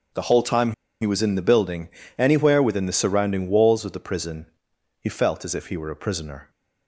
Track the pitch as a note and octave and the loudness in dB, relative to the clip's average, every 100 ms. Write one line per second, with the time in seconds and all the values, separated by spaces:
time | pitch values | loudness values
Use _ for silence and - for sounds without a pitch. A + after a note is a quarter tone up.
0 | _ - - B2 A#2+ A#2+ A#2+ A2 _ _ | _ -10 2 2 4 0 0 -4 _ _
1 | G#2+ G2 G#2+ F#2+ F#2 A#2+ F2+ F2 E2+ - | -2 0 0 0 4 2 2 -6 -10 -18
2 | - - C3 D3+ D3 C#3+ B2+ G2 F#2 - | -16 -2 2 4 4 4 2 0 -2 -2
3 | G#2 G2+ G2+ G2 F#2 G#2 A2+ A2+ G2+ F2 | 0 0 0 -2 0 4 4 2 -4 -10
4 | - F2+ E2+ D#2 D2+ _ _ _ _ _ | -8 -6 -6 -10 -14 _ _ _ _ _
5 | G#2+ - A2 D#2+ E2+ D#2+ - F2 D#2 D2+ | -8 -2 -2 -2 -6 -8 -6 -8 -8 -6
6 | - F2 D#2 C#2 - _ _ _ | -6 -6 -8 -14 -18 _ _ _